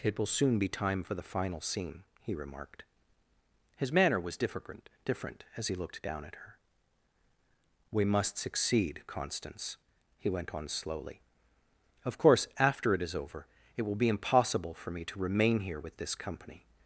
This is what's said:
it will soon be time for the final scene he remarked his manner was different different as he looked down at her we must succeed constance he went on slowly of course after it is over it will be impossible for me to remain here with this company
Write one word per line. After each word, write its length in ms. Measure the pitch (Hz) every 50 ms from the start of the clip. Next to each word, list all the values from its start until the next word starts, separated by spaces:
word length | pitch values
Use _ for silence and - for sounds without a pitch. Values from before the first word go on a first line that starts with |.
| -
it 140 | 110 101
will 100 | - 107
soon 300 | - - - 143 135 120
be 100 | 104 98
time 360 | 92 - - 104 98 95 95 90
for 100 | - 104
the 160 | 87 - -
final 320 | - 98 92 95 90 80
scene 440 | - - - 104 90 80 73 85 95 _ _ _
he 120 | _ - 95
remarked 520 | 73 73 71 69 69 71 - - - - _ _ _ _ _ _ _ _ _ _ _ _ _ _ _ _ _ _
his 140 | - 139 127
manner 280 | 151 180 190 165 120 92
was 160 | 85 87 -
different 540 | - 120 110 - - - - - - _ - _ _ _
different 380 | - 127 - - 73 - - - - -
as 120 | - 110
he 100 | - 95
looked 260 | 90 87 76 - -
down 220 | - 82 78 76 73
at 120 | - -
her 220 | - - - - _ _ _ _ _ _ _ _ _ _ _ _ _ _ _ _ _ _ _ _ _ _ _ _ _ _ _
we 140 | - 107 101
must 320 | 101 104 104 101 - -
succeed 680 | - - 87 - - - - 127 113 95 73 69 - -
constance 680 | - - 90 69 67 - - - - - - - - - _ _ _ _ _ _ _ _
he 120 | _ - 104
went 240 | 92 87 85 - -
on 160 | 78 78 73
slowly 500 | - - - 78 80 78 67 71 - - _ _ _ _ _ _ _ _ _ _ _ _ _ _ _ _ _
of 120 | 131 -
course 300 | - - 160 131 - - - -
after 360 | - 135 139 143 - - 117 98
it 80 | 85
is 120 | 87 80 82
over 320 | 78 71 71 - 76 - _ _ _ _ _ _
it 60 | -
will 140 | 113 104 104
be 120 | 107 120
impossible 680 | 117 107 98 - - 135 127 120 - - 110 85 85 82
for 160 | - - 90
me 140 | 87 85 82
to 160 | - - 98
remain 400 | 92 92 98 104 110 117 113 110
here 220 | 95 92 82 76
with 180 | 76 80 -
this 160 | - 85 - -
company 540 | - - 101 85 - - - - - _ _ _ _ _